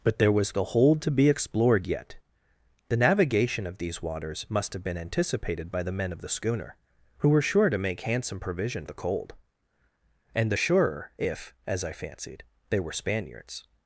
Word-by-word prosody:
But 110 Hz, -1 st, +2 dB
there 105 Hz, -2 st, +6 dB
was 105 Hz, -1 st, +2 dB
the 100 Hz, -, 0 dB
hold 140 Hz, +6 st, +5 dB
to 155 Hz, -, +1 dB
be 140 Hz, +1 st, +6 dB
explored 115 Hz, -7 st, +3 dB
yet; -, -, -6 dB, 0.7 s
the 115 Hz, -, +1 dB
navigation 120 Hz, -, +4 dB
of 90 Hz, +2 st, -10 dB
these 85 Hz, -1 st, -6 dB
waters 80 Hz, -1 st, -6 dB
must 105 Hz, -2 st, -2 dB
have 95 Hz, -, -8 dB
been 90 Hz, -2 st, -4 dB
anticipated 85 Hz, -, -3 dB
by 90 Hz, -1 st, -3 dB
the 90 Hz, -, -4 dB
men 95 Hz, -1 st, -3 dB
of 85 Hz, -, -10 dB
the -, -, -10 dB
schooner, 115 Hz, +1 st, -3 dB, 0.4 s
who 145 Hz, -, +5 dB
were 150 Hz, 0 st, +6 dB
sure 205 Hz, +7 st, +4 dB
to 140 Hz, -, 0 dB
make 95 Hz, -2 st, -3 dB
handsome 115 Hz, -4 st, -2 dB
provision 95 Hz, +5 st, -5 dB
the -, -, -12 dB
cold -, -, -4 dB, 1.0 s
and 110 Hz, -1 st, +1 dB
the 100 Hz, -, +1 dB
surer 180 Hz, -, +2 dB
if, -, -, -5 dB
as -, -, -2 dB
I -, -, -5 dB
fancied, -, -, -11 dB, 0.3 s
they -, -, +2 dB
were -, -, -7 dB
Spaniards. 100 Hz, -, -5 dB
105 Hz, 185 wpm, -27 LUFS, 90-125 Hz, 1.0 s, there